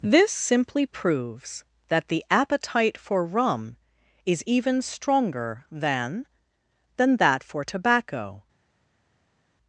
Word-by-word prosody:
This 350 Hz, -, +6 dB
simply 250 Hz, +3 st, +1 dB
proves 130 Hz, -, -4 dB, 0.3 s
that 165 Hz, -1 st, +1 dB
the 165 Hz, -1 st, -2 dB
appetite 260 Hz, -5 st, +2 dB
for 190 Hz, -4 st, -1 dB
rum 170 Hz, -, -2 dB, 0.5 s
is 175 Hz, -3 st, -1 dB
even 250 Hz, +2 st, +1 dB
stronger 155 Hz, -, -2 dB
than 150 Hz, -, -3 dB, 0.7 s
than 255 Hz, 0 st, +4 dB
that 135 Hz, -, +4 dB
for 145 Hz, -2 st, -7 dB
tobacco. 145 Hz, -, -1 dB
185 Hz, 100 wpm, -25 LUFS, -, 0.7 s, This